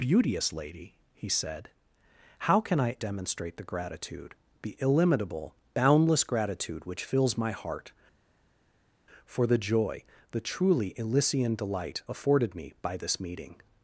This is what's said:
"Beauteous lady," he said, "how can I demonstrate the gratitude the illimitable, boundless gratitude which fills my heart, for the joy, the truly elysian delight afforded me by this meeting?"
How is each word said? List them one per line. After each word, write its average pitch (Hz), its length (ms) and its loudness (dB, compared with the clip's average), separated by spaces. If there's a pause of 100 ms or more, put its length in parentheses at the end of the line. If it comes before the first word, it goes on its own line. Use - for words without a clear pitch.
"Beauteous 127 500 2
lady," 82 440 -10 (180)
he - 160 -10
said, - 400 -4 (800)
"how 190 100 6
can 196 200 0
I 120 180 0
demonstrate 95 640 -6
the 90 100 -12
gratitude 87 640 -8 (280)
the - 160 -8
illimitable, 131 760 2 (180)
boundless 151 480 6
gratitude 98 640 -2
which 90 180 -6
fills 131 340 2
my 113 140 0
heart, 78 400 -8 (1400)
for - 180 0
the 117 140 4
joy, 98 440 0 (280)
the 117 100 -4
truly 147 560 0
elysian 120 560 2
delight 95 560 -4
afforded 127 460 2
me 78 260 -10
by 90 160 -4
this 87 220 -4
meeting?" 87 420 -10 (220)